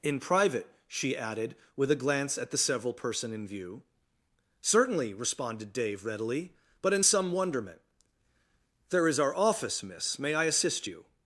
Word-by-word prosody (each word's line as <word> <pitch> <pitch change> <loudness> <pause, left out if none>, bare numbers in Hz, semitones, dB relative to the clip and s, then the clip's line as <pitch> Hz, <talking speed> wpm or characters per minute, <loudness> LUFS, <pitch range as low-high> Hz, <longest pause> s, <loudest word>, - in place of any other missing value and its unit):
"In 145 -2 -1
private," 190 +6 +2 0.2
she 135 -2 -2
added, 110 0 -6 0.2
with 135 +1 +1
a - - +6
glance 140 0 0
at - - -7
the 145 - -3
several 125 -3 +2
person 120 0 -4
in 110 -1 -9
view. 95 -2 -12 0.8
"Certainly," 225 - +3
responded 110 -1 -4
Dave 100 0 -4
readily, 115 +10 -5 0.3
but 190 +1 +2
in 200 0 +2
some 195 -2 +6
wonderment. 175 - -3 1.1
"There 175 -2 +3
is 155 -2 +2
our 140 -2 +2
office, 215 - +1
miss. 95 -2 -4
May 145 +2 -2
I 160 +1 +2
assist 155 -1 +2
you?" - - -12
140 Hz, 160 wpm, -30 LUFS, 110-180 Hz, 1.1 s, a